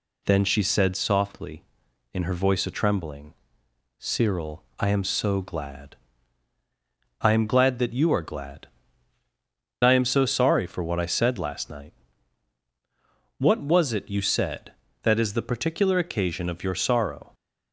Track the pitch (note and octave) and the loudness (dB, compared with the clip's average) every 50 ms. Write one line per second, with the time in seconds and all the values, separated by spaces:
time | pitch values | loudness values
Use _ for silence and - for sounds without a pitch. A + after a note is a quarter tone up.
0 | _ _ _ _ _ - G2 G2 G2+ - - A2 G2 - - - G2 F#2 F#2 - | _ _ _ _ _ 2 4 4 4 2 0 0 0 0 2 2 2 2 0 -2
1 | - - G2+ G2 G2+ - - - F#2 D#2+ D#2 D#2 _ _ _ _ _ _ _ _ | 0 2 2 2 2 -2 -6 -12 -10 -10 -10 -14 _ _ _ _ _ _ _ _
2 | _ _ - F#2 E2+ F2 F2+ F2 F#2+ G2 G2 F#2 - F#2 - - - G#2 G#2 G2 | _ _ -4 -2 -2 -2 -2 0 2 2 2 2 0 -6 -4 0 0 0 0 0
3 | E2+ D#2 C#2+ C#2+ D2 D2+ - _ _ _ _ _ _ _ _ _ _ _ _ _ | -2 -6 -10 -10 -14 -18 -20 _ _ _ _ _ _ _ _ _ _ _ _ _
4 | - - - - A#2+ G#2+ F#2+ F2 D#2+ D#2 D#2 - _ _ _ - G#2 G2+ G2+ G2+ | -8 -6 0 0 2 2 2 0 -2 -4 -8 -10 _ _ _ -2 0 2 2 0
5 | G2 - - - - G#2 G2 G2 F#2+ - - D#2+ C#2+ C#2 C#2 C#2 C#2+ C#2+ - _ | 0 -2 -4 -2 0 0 0 0 -2 -4 -6 -6 -6 -6 -12 -14 -16 -18 -20 _
6 | _ _ _ _ _ _ _ _ _ _ _ _ _ _ _ _ _ _ _ _ | _ _ _ _ _ _ _ _ _ _ _ _ _ _ _ _ _ _ _ _
7 | _ _ _ _ - A2 A2 A2+ A2 G#2+ B2+ B2+ B2+ C3+ B2+ A#2 B2+ - G#2+ B2 | _ _ _ _ 2 4 4 4 2 2 4 4 4 4 2 0 -4 -4 0 0
8 | D3+ E3+ C3+ F#2 D#2+ - D#2+ C#2+ C#2 C#2 C#2 - - _ _ _ _ _ _ _ | 0 2 2 0 -2 -6 -8 -8 -8 -10 -12 -16 -18 _ _ _ _ _ _ _
9 | _ _ _ _ _ _ _ _ _ _ _ _ _ _ _ _ A#2+ B2 B2+ B2+ | _ _ _ _ _ _ _ _ _ _ _ _ _ _ _ _ 4 4 4 4
10 | B2+ B2 - C#3 C3+ B2 - - B2+ C3+ E3 C3 F#2+ F2 - F#2 E2+ E2 E2+ E2+ | 2 2 2 2 2 2 2 2 2 4 4 2 -2 -4 -4 -4 -2 -2 0 -2
11 | F2 E2+ - - A#2 B2+ B2+ G#2+ E2 D2 D#2 - - - D#2 C#2+ C#2+ D2+ _ _ | -2 -2 0 0 0 0 0 -2 -6 -6 -6 -8 -10 -10 -10 -14 -14 -16 _ _
12 | _ _ _ _ _ _ _ _ _ _ _ _ _ _ _ _ _ _ _ _ | _ _ _ _ _ _ _ _ _ _ _ _ _ _ _ _ _ _ _ _
13 | _ _ _ _ _ _ _ _ C3 D#3+ A3 A3+ D3 C#3+ E3 F3+ D#3+ B2+ A#2 G2+ | _ _ _ _ _ _ _ _ 2 2 2 2 2 2 2 2 2 2 -2 -4
14 | - - G2 G2+ F#2+ - - - G2 D#2+ C#2+ - - - _ _ _ _ _ _ | -4 -2 -4 -2 -2 0 0 0 0 -2 -4 -8 -12 -20 _ _ _ _ _ _
15 | - A2+ A2 G#2+ A2+ G2+ G2 A#2+ A2 - B2 - - E3+ E3 - G3+ F#3+ F#3 F3+ | 0 2 2 2 2 0 -2 -4 -2 -4 -6 -4 -4 -6 -2 0 0 2 2 0
16 | F3 - - A2 F#2+ F2 E2+ - F2 F2 E2+ - - F#2 F2+ - - - B2 A#2+ | -2 -2 -2 -2 -2 0 -2 -2 -4 -4 -4 -4 -4 -4 -2 -2 0 0 2 2
17 | G#2+ E2 C#2+ D2 - - _ _ _ _ _ _ _ _ | 0 -2 -4 -10 -16 -20 _ _ _ _ _ _ _ _